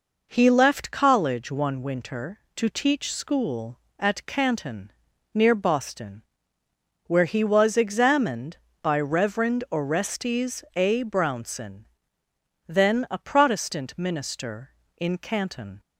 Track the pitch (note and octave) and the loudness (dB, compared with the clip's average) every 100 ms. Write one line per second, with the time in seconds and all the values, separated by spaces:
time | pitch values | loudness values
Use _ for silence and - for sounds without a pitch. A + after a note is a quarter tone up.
0 | _ _ _ - B3 B3 C4 C#4+ - - | _ _ _ 4 6 8 4 2 -8 2
1 | C#4 B3 D3 B2 - C#3 C#3+ C3 C3+ C3 | 4 4 2 -2 -4 -2 -2 -2 -6 -8
2 | - B2+ C#3 A3 _ - A3+ - C#4+ C#4+ | -8 -8 -10 -12 _ -4 -2 0 -2 -2
3 | - - - C#4+ G#3 A#2 A2+ B2 _ _ | -4 -8 -2 -2 0 -4 -8 -14 _ _
4 | G3+ G3+ - - C4 A#3 D3 G#2+ F#2+ _ | -2 -2 -6 -2 0 0 -6 -10 -14 _
5 | _ _ _ G#3+ A3 A3+ F#3+ D3 - - | _ _ _ 2 4 4 2 0 -2 -12
6 | G#2+ G2+ _ _ _ _ _ _ _ _ | -14 -14 _ _ _ _ _ _ _ _
7 | _ E3+ E3+ G#3+ G#3+ G#3 G#3+ A3 G#3+ G#3 | _ 2 2 0 4 4 4 2 0 2
8 | B3 D4 G3+ A#2 C3+ - _ _ D#3 D3 | 4 4 0 -4 -10 -14 _ _ 0 0
9 | C#3+ D#3+ G#3 G#3+ A#3 A#3+ - D#3+ C#3 D#3+ | 2 2 0 0 -2 -2 -2 -4 0 -2
10 | G3+ - B3 A#3+ B3+ - - - F#3 A#3 | -2 -6 -4 -2 -4 -8 -8 -2 0 0
11 | A3+ F#3+ D#3 A#2+ A2+ - G#2+ F#2+ - _ | -2 0 0 -2 -8 -10 -12 -14 -20 _
12 | _ _ _ _ _ _ - E3+ G3 A#3 | _ _ _ _ _ _ -2 2 4 2
13 | B3 F#3 - C#4+ C#4+ G#3 - D#3+ C3 - | -2 -8 2 4 4 2 -4 -6 -8 -6
14 | F3 E3 - - B2 G#2+ C3 _ _ _ | -4 -4 -6 -8 -8 -8 -14 _ _ _
15 | E3+ F3+ - G#3+ F#3+ - G2+ G2 _ | -4 -4 -4 -4 -4 -8 -12 -14 _